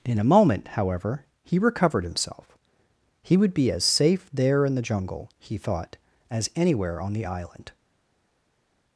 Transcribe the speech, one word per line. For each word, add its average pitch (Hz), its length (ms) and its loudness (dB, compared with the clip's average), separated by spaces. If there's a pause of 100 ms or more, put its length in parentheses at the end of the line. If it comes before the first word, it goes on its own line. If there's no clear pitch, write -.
In 120 140 -2
a 104 60 0
moment, 156 460 4
however, 101 560 -4 (180)
he 175 160 -2
recovered 185 440 0
himself. - 540 -10 (640)
He - 160 2
would 196 160 2
be 131 180 2
as 87 120 -4
safe 180 500 2
there 135 320 2
in 139 100 0
the 127 60 -2
jungle, 95 560 -6
he - 200 -10
thought, 92 400 -6 (320)
as 113 260 -4
anywhere 104 440 0
on 101 140 -6
the 110 120 -6
island. 90 460 -10 (1200)